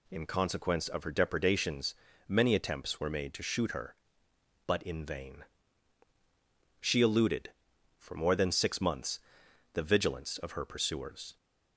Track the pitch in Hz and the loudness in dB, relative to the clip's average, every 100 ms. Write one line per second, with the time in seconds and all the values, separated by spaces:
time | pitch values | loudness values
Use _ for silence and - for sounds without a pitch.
0 | _ 82 78 92 92 - - 85 - 85 | _ -8 -4 0 0 0 0 0 0 -6
1 | 82 76 90 82 92 95 - 71 - - | -4 0 2 4 2 2 -2 -4 -8 -10
2 | - _ - 101 120 98 - 73 - - | -20 _ 0 2 4 4 0 -6 -6 -6
3 | 78 76 69 - 85 - 113 - 60 _ | -4 -4 -6 -8 -4 -2 -2 -2 -10 _
4 | _ _ _ _ _ _ - 87 92 80 | _ _ _ _ _ _ -4 -2 -2 -6
5 | 76 69 67 71 - _ _ _ _ _ | -6 -8 -10 -16 -20 _ _ _ _ _
6 | _ _ _ _ _ _ _ _ - 123 | _ _ _ _ _ _ _ _ 0 4
7 | 117 110 110 76 - _ _ _ _ _ | 6 6 4 2 -6 _ _ _ _ _
8 | - - 82 92 92 - - - 90 69 | -12 0 2 4 4 2 0 2 0 0
9 | - - _ - - _ _ - 80 101 | -8 -10 _ -20 -20 _ _ -6 4 4
10 | 80 65 69 - - - 67 - - 76 | 4 -2 -8 -8 -8 -8 -8 -4 -4 -4
11 | 65 62 - - _ _ _ | -8 -12 -18 -18 _ _ _